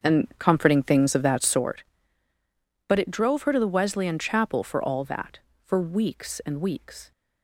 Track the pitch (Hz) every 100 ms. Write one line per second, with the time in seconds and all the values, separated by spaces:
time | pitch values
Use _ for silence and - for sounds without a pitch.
0 | 151 156 - - - 160 151 143 - 143
1 | 139 139 135 131 - 131 123 - - _
2 | _ _ _ _ _ _ _ _ _ 202
3 | 190 180 226 285 - 277 214 185 202 196
4 | 185 160 - 220 220 123 - - - 135
5 | 139 - - - _ _ _ 190 170 190
6 | 208 - - - - 143 185 151 - -
7 | - _ _ _